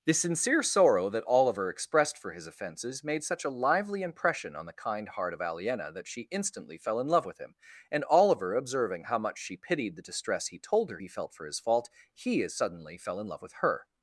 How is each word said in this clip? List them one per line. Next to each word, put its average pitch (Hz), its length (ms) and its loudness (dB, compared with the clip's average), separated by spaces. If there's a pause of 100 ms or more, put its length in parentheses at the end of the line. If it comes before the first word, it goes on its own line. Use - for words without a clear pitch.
The 156 80 4
sincere 240 480 2
sorrow 104 480 6
that 110 160 -2
Oliver 117 420 4
expressed - 480 2
for 92 140 -10
his 80 160 -12
offenses 104 560 -10
made 151 200 -4
such - 220 -6
a 143 60 -2
lively 180 500 2
impression 165 540 -2
on 78 100 -8
the 85 80 -14
kind 107 340 -4
heart 90 240 -4
of 82 120 -6
Aliena 85 480 -4
that 87 160 -12
she 117 240 -12
instantly 170 480 -6
fell 110 200 -2
in 131 80 -2
love 160 160 4
with 92 140 -12
him; - 160 -14 (380)
and 147 140 -2
Oliver 160 500 6
observing 120 480 -2
how 117 160 0
much 107 180 -4
she - 200 -10
pitied 139 400 -4
the - 120 -16
distress - 380 -4
he 87 100 -10
told 208 320 0
her 92 120 -10
he 92 100 -12
felt - 260 -8
for 80 120 -12
his 76 120 -8
fault, 117 320 2 (240)
he 180 300 0
as - 100 -6
suddenly 85 420 -4
fell 92 220 -6
in 107 80 -6
love 85 160 -8
with - 120 -14
her. - 340 -2 (140)